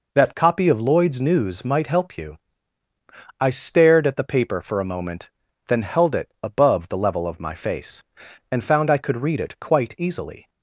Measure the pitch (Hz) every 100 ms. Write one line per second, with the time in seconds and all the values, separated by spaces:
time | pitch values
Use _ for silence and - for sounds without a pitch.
0 | _ - 117 - 165 170 180 110 117 165
1 | 175 127 135 175 98 87 123 143 156 180
2 | 180 - 78 78 _ _ _ _ _ _
3 | _ - - _ 135 127 - 170 160 165
4 | 147 139 131 131 117 92 - 101 95 90
5 | 87 87 - _ _ _ - 117 107 165
6 | 170 110 - _ 107 - 143 95 85 95
7 | 101 87 85 80 80 78 110 78 - -
8 | _ _ - - _ 127 - 151 151 143
9 | - 120 143 139 - - - 151 117 -
10 | 175 160 76 - _ _